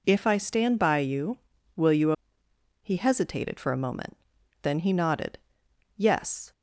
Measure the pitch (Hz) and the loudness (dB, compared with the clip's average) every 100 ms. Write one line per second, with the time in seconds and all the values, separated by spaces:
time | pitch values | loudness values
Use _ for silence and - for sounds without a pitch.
0 | - 202 226 208 - 226 240 233 170 151 | 2 2 2 0 0 0 0 2 2 2
1 | 135 139 160 254 _ _ _ - 160 151 | 0 -2 -4 -8 _ _ _ 0 4 4
2 | 156 156 _ _ _ _ _ _ - 185 | 2 0 _ _ _ _ _ _ -6 0
3 | 247 254 - - - - 139 131 131 - | 0 0 -2 -4 -6 -6 -4 -4 -4 -6
4 | - - _ _ _ _ 143 147 185 180 | -10 -14 _ _ _ _ -4 -2 0 0
5 | 165 147 - - _ _ _ _ _ - | 0 -2 -6 -10 _ _ _ _ _ 0
6 | 208 175 - - - _ | 0 2 -4 -12 -14 _